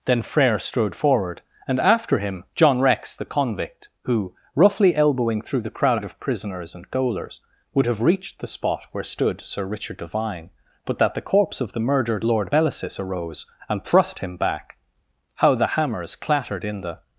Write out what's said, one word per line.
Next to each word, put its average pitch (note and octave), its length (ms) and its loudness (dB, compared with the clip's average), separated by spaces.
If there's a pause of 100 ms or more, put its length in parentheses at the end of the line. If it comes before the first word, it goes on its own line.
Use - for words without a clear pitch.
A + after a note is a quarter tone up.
Then B2 160 2
Frere A#2+ 380 2
strode G#2+ 360 0
forward, G#2 460 0 (260)
and C3 120 0
after G3+ 380 2
him F#2+ 260 -4 (120)
John C#3 240 6
Rex, B2+ 360 2
the - 100 -8
convict, G#2+ 640 -4 (140)
who, A2 300 0 (220)
roughly F#3+ 400 4
elbowing B2 460 2
through C3 200 -2
the G#2+ 80 -8
crowd A#2+ 340 0
of - 160 -12
prisoners G2 540 -6
and F2 160 -14
gaolers, B2 520 -4 (320)
would C3+ 120 2
have A2+ 160 -2
reached E3 380 0
the - 80 -6
spot - 440 -4
where G2+ 120 -6
stood G#2 360 -2
Sir - 240 -6
Richard F#2+ 340 -8
Devine, F#2 520 -6 (360)
but B2+ 120 -2
that G#2+ 160 2
the A2 80 -4
corpse - 400 2
of A2+ 120 -4
the A#2 60 -4
murdered A#2 440 0
Lord A2 280 0
Bellasis D3 480 0
arose F2+ 480 -4 (220)
and G#2 160 -2
thrust - 360 4
him F2+ 180 -6
back. E2 400 -4 (580)
How D3 180 4
the A2+ 140 2
hammers A2 480 -4
clattered A2+ 480 -2
in G#2 180 -6
the E2+ 180 -6 (180)